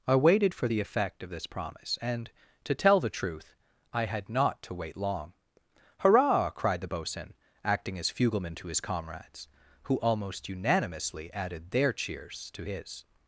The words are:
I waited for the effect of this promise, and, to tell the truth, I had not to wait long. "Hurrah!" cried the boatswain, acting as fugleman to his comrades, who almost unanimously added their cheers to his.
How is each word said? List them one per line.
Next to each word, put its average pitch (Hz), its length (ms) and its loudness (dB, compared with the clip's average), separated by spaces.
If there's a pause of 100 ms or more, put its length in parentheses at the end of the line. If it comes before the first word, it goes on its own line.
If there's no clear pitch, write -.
I 131 80 6
waited 180 400 6
for - 120 -2
the 113 140 2
effect 98 460 -2
of 90 40 -12
this 85 160 -8
promise, - 560 -8
and, 120 300 -4 (320)
to - 100 -2
tell 196 280 6
the 123 80 0
truth, - 440 -6 (400)
I 117 120 0
had 104 240 -6
not 127 340 0
to - 100 -10
wait 85 220 -6
long. 90 380 -4 (680)
"Hurrah!" 202 520 6
cried 92 280 0
the 92 80 -4
boatswain, 82 460 -6 (320)
acting 101 340 0
as 85 100 -2
fugleman 101 460 0
to - 140 -10
his 80 100 0
comrades, 82 720 -6 (340)
who - 140 2
almost 107 500 0
unanimously 92 880 -2
added 90 380 -6
their 131 200 2
cheers - 600 -8
to - 120 -12
his. 92 400 -8 (240)